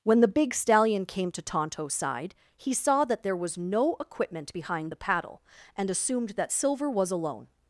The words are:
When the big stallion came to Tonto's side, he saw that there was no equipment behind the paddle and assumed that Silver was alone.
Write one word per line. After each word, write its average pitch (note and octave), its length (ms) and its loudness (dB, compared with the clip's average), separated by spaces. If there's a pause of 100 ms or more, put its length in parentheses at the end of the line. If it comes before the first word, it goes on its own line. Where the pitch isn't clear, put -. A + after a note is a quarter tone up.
When A3+ 180 6
the A#3 60 8
big B3+ 280 2
stallion G#3+ 500 4
came F#3 260 -4
to F#3+ 120 -10
Tonto's D#3 500 -4
side, C#3 420 -6 (220)
he C4 180 -4
saw C#4+ 320 2
that A#3 180 -2
there F#3+ 120 0
was F3 220 -6
no G#3 420 0
equipment - 540 -6
behind D#3+ 400 -4
the D#3 60 -8
paddle - 460 -2 (340)
and G3 140 -2
assumed A#3+ 400 -2
that F#3+ 220 -4
Silver C#4+ 380 0
was F#3+ 220 0
alone. D#3 360 -4 (220)